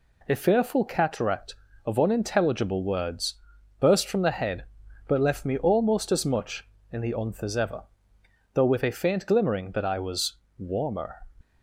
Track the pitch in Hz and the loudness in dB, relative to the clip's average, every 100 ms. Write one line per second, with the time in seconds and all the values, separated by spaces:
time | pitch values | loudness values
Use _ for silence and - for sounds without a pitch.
0 | _ _ - 139 - 220 240 269 - - | _ _ -2 0 4 4 4 0 0 0
1 | 160 - 113 95 - - - - - 110 | 0 0 -2 -2 -6 -20 -20 -8 -2 2
2 | 170 233 208 208 170 123 101 95 95 92 | 2 2 0 2 2 0 -2 -2 -2 -2
3 | 87 85 - - - - - _ 135 185 | -2 -4 -8 -8 -20 -20 -20 _ 4 4
4 | - 196 175 - 113 87 - - - - | 2 0 0 0 -4 -4 -10 -20 -20 -20
5 | - 139 143 139 139 135 165 214 220 214 | -2 2 2 0 -4 0 2 2 2 0
6 | - 180 143 120 - - - _ _ 117 | 0 0 0 -2 -2 -12 -14 _ _ -6
7 | 117 113 113 101 104 110 110 - - _ | -4 -4 -4 -4 -4 -2 -2 -6 -16 _
8 | _ _ _ _ _ 139 131 127 127 - | _ _ _ _ _ 2 4 4 0 0
9 | 175 196 - 214 180 98 95 98 98 95 | 0 0 2 2 4 0 -2 -4 -2 -2
10 | 92 90 - - _ - 90 95 147 92 | -4 -4 -6 -8 _ -14 -6 -4 -4 -6
11 | - - - - _ _ | -8 -12 -18 -20 _ _